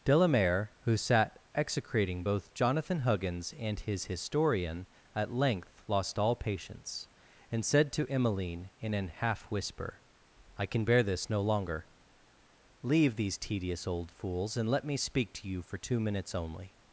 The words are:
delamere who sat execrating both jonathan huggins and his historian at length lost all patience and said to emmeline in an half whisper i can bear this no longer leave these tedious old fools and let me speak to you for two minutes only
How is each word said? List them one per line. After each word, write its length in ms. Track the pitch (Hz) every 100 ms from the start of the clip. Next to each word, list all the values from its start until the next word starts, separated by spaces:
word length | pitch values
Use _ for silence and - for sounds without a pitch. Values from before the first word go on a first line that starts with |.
delamere 680 | - 147 180 127 92 90 107 -
who 160 | - 110
sat 400 | - 117 104 - _
execrating 720 | - 151 - - 117 95 90
both 300 | 92 101 -
jonathan 480 | - 123 147 - 175
huggins 520 | 123 101 90 87 87 -
and 220 | 110 104
his 240 | - 98
historian 800 | - 90 - 147 160 107 85 82 92 - -
at 200 | 107 107
length 480 | 123 139 98 - - -
lost 280 | 101 95 -
all 200 | 107 120
patience 720 | 113 98 - 95 - - - - - - -
and 140 | 117
said 260 | 110 143 151
to 180 | - 147
emmeline 600 | 135 120 98 90 85 98 _
in 140 | 110
an 160 | 104 92
half 340 | - 117 107 -
whisper 480 | 104 - - 82 - _ _ _ - - -
i 80 | 101
can 180 | 117
bear 180 | 107 123
this 260 | 107 92 -
no 120 | 107
longer 440 | 101 104 90 80 - - - _ _ _ _ _ _ _
leave 360 | 120 160 147 110
these 200 | 101 -
tedious 480 | - 101 90 87
old 240 | - 87 85
fools 460 | - 101 90 104
and 140 | 120 110
let 160 | 135
me 100 | 147
speak 380 | 139 - 139 113
to 160 | - 98
you 120 | 92
for 160 | - -
two 220 | - 120
minutes 340 | 107 101 -
only 420 | 90 82 80 92 - _